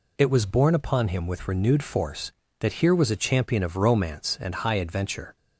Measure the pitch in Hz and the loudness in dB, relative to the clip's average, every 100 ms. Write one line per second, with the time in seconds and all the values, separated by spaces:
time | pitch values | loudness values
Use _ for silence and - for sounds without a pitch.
0 | _ - 139 131 101 120 147 170 - 131 | _ 0 2 4 2 4 4 2 0 0
1 | 110 87 85 90 - 92 107 147 143 - | 0 -2 -4 -6 -2 0 2 2 0 -2
2 | 76 76 - _ _ _ 110 - 165 180 | -4 -6 -14 _ _ _ -4 0 2 4
3 | 123 107 - 127 120 110 87 87 107 113 | 2 0 0 0 2 0 0 2 4 4
4 | 90 73 - - 92 87 113 107 85 98 | 0 -6 -8 -6 -6 -4 -2 -2 -2 -4
5 | 95 - - _ _ | -4 -6 -12 _ _